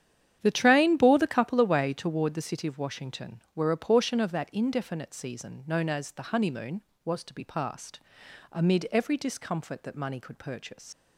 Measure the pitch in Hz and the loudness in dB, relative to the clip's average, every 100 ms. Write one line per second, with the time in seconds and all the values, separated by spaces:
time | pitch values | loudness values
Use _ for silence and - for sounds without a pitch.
0 | _ _ _ _ 208 - 247 269 330 320 | _ _ _ _ -2 4 6 8 6 6
1 | 254 277 311 - 226 247 226 151 139 135 | 8 8 4 2 2 2 4 4 2 -2
2 | 175 160 156 156 - 175 160 139 139 - | -2 0 -2 -2 -6 -6 -6 -6 -8 -8
3 | 131 - 123 120 _ - 156 160 - 226 | -12 -10 -14 -14 _ -2 0 0 4 4
4 | - 240 208 165 143 202 247 254 - 165 | 4 -2 -2 -4 -4 -2 -2 -2 -4 -8
5 | - - 131 120 - 120 139 165 160 147 | -8 -10 -10 -10 -12 -14 -4 -2 0 -4
6 | 143 - - 233 196 120 113 196 _ _ | -6 -12 -4 0 0 -2 -6 -8 _ _
7 | - 170 - - 131 165 127 - - - | -6 -6 -8 -14 -8 -6 -6 -8 -16 -20
8 | _ - - - - 170 175 185 165 220 | _ -20 -20 -20 -10 0 2 2 2 -2
9 | 240 294 269 - - 165 - 139 - 147 | 0 -4 -4 -8 -6 -6 -6 -10 -10 -8
10 | 139 131 - 123 151 120 - - - - | -8 -8 -12 -14 -10 -10 -12 -18 -20 -20
11 | _ | _